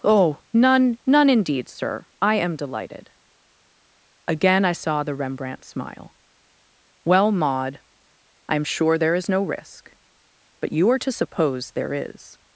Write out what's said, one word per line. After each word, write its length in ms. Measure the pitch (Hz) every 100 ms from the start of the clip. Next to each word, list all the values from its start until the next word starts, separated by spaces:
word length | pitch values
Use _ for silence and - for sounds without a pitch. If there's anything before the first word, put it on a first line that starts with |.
'Oh, 360 | 202 214 170 151 _
none 460 | 226 254 262 254 233
none 240 | - 294 285
indeed, 400 | 247 180 135 -
sir 380 | - 127 101 - _
I 140 | 208
am 200 | 220 175
delighted!' 560 | 156 139 120 95 - - _ _ _ _ _ _ _ _ _ _ _ -
Again 380 | 160 185 190
I 60 | 190
saw 320 | 170 - 151
the 100 | 147
Rembrandt 500 | 139 131 131 131 131
smile. 520 | - 127 - - - _ _ _ _ _ _ _ _ _
'Well, 260 | 165 185 208
Maud, 500 | 196 151 131 131 139 _ _ _ _ _ _ -
I 60 |
am 80 | 151
sure 340 | 151 - 160 160
there 160 | 160
is 160 | 175 180
no 140 | 190
risk; 520 | 190 - - - - _ _ _ _ _ _ _
but 120 | -
you 180 | 151 196
are 80 | 254
to 140 | -
suppose 640 | - 170 - 156 127 -
there 200 | 135 135
is. 460 | 143 - - - - _